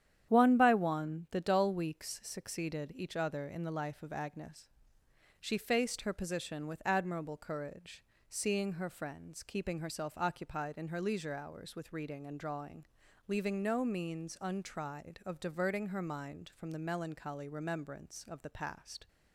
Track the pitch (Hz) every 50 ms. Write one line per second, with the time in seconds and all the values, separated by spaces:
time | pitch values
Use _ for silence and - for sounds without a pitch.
0 | _ _ _ _ _ _ 226 233 247 247 254 240 254 247 233 202 175 165 156 156
1 | 156 156 156 160 170 _ - 185 170 - 190 190 196 196 190 175 170 160 156 _
2 | - - - - - - - 190 - - - - 165 160 151 151 147 143 - 262
3 | 185 - - 165 165 156 151 143 143 - - 170 170 165 160 156 147 147 151 -
4 | - 151 151 147 151 147 - 156 151 147 156 - - _ - - - - _ _
5 | _ _ _ _ - - _ _ - - 220 202 - - 240 233 247 233 - -
6 | - 208 190 - 185 170 180 170 - - 160 151 151 151 160 - - 185 190 190
7 | 180 180 175 165 156 156 151 - - - 156 147 147 143 - - 175 - - -
8 | _ _ _ _ _ _ - - - 214 202 196 196 196 180 160 185 175 - -
9 | 160 143 143 160 170 170 160 - - - - 202 196 - 170 160 160 165 - -
10 | 156 151 - - 175 175 170 - 170 - - 156 147 147 147 - 160 156 170 175
11 | 180 202 220 190 156 156 143 139 147 156 - - - 175 - 165 156 - 165 160
12 | 151 147 147 139 143 143 147 143 156 156 147 143 143 151 165 165 156 _ _ _
13 | - - - - _ - 202 208 190 202 196 196 196 214 226 247 262 240 208 180
14 | 170 165 165 160 165 165 - - 190 185 185 196 185 - - 165 151 143 143 147
15 | - 170 165 - - 190 170 - - 175 151 170 180 190 196 202 214 190 185 196
16 | 180 165 151 143 139 139 147 170 175 - - - - 165 160 156 160 165 175 175
17 | 165 160 156 - - 147 143 143 143 143 147 151 156 165 170 165 143 143 139 -
18 | - - - - - - 175 143 - 147 _ - 156 - - - - - - -
19 | - _ _ _ _ _